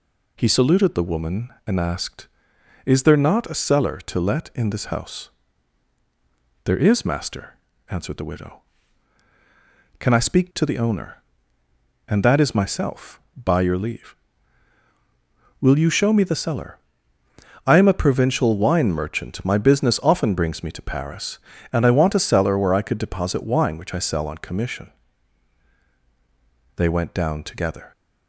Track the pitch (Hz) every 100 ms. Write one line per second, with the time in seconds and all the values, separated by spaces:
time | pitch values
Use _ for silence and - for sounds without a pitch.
0 | _ _ _ _ 120 - 127 185 190 -
1 | 87 82 80 95 123 - - 92 87 87
2 | - - - _ _ _ _ _ - 131
3 | 151 151 143 214 - - - 143 95 80
4 | - 90 90 143 - - 110 104 - 78
5 | - - - _ _ _ _ _ _ _
6 | _ _ _ _ _ _ - 92 160 240
7 | 87 73 - - - _ _ _ _ 90
8 | - - 78 80 - - _ _ _ _
9 | _ _ _ _ _ _ _ _ _ _
10 | 131 120 - 185 180 - 143 123 117 92
11 | 52 - _ _ _ _ _ _ _ _
12 | - 104 113 143 143 107 98 - 196 -
13 | - - _ - 113 90 92 90 110 110
14 | - _ _ _ _ _ _ _ _ _
15 | _ _ _ _ _ _ 131 143 160 -
16 | 202 214 190 160 - 131 - - _ _
17 | _ _ _ _ - - - 160 202 190
18 | 147 131 131 - 120 104 107 170 117 80
19 | 76 - 62 - 90 104 123 139 127 -
20 | 143 160 120 85 82 - 78 - - 71
21 | 69 90 - - - - - 120 120 123
22 | 185 202 - 104 101 98 98 95 - 110
23 | 107 98 90 - - 131 127 80 - 87
24 | - 76 76 76 - 90 123 - - _
25 | _ _ _ _ _ _ _ _ _ _
26 | _ _ _ _ _ _ _ - 85 85
27 | 82 - 80 76 - - 82 - - _
28 | _ _